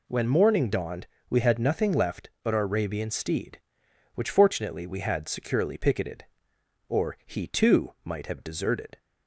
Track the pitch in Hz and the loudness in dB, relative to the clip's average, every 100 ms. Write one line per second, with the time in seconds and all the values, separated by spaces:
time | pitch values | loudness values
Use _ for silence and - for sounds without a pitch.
0 | _ 123 117 143 214 208 117 98 85 87 | _ -2 2 4 4 4 2 -2 -4 -8
1 | - _ _ 123 120 113 123 - 214 143 | -10 _ _ 2 2 2 0 0 0 2
2 | 87 - - _ 113 107 101 107 104 104 | 0 -4 -18 _ -2 0 0 0 0 -2
3 | 110 - - 156 - - _ _ _ _ | -4 -6 -2 -2 -4 -18 _ _ _ _
4 | _ - - - 196 - 101 85 87 95 | _ -8 0 6 6 4 -6 -6 -8 -6
5 | 101 82 78 - - 123 80 73 143 135 | -2 -4 -4 -10 -2 -2 -2 0 0 0
6 | - - - _ _ _ _ _ _ 117 | -6 -8 -20 _ _ _ _ _ _ -2
7 | 82 - - 113 87 - 226 196 73 _ | -2 -6 -10 -8 -6 2 4 4 2 _
8 | 82 82 - - - 80 98 120 - - | -10 -8 -8 -10 -10 -4 -2 -2 -6 -20
9 | _ _ | _ _